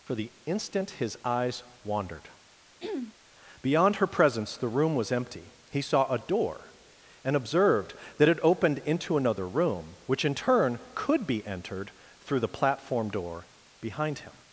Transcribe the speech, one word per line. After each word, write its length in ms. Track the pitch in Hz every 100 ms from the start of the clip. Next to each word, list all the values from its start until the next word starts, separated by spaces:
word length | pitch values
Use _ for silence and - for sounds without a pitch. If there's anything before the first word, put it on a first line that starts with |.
For 120 | -
the 160 | 117 110 -
instant 460 | - 202 - 196 196
his 260 | - 117 -
eyes 400 | 123 123 123 120 - -
wandered. 460 | 101 104 92 80 - - - - _ _ 415 349 226 - - - - -
Beyond 340 | 131 151 190 202
her 100 | 185
presence 500 | - 151 113 104 -
the 120 | 123
room 260 | 120 160
was 180 | 143 107
empty. 400 | 123 127 90 85 - -
He 100 | 139
saw 320 | 135 143 131
a 60 | 120
door, 560 | - 202 113 78 - - - - - -
and 140 | 131 143
observed 580 | 117 165 196 113 92 - - -
that 120 | 151
it 120 | 160
opened 360 | 156 180 165 139
into 320 | 147 170 - 156
another 300 | 127 98 92
room, 500 | 113 170 90 80 85 -
which 180 | 135
in 100 | 147
turn 440 | 139 - 247 139 117 -
could 320 | - - 311 165
be 180 | 110
entered 460 | 104 92 - 95 101 - - -
through 200 | - 135
the 80 | 110
platform 600 | - 139 139 - 123 107
door 380 | 98 87 85 - - - -
behind 380 | 113 98 151 135
him. 140 | - - -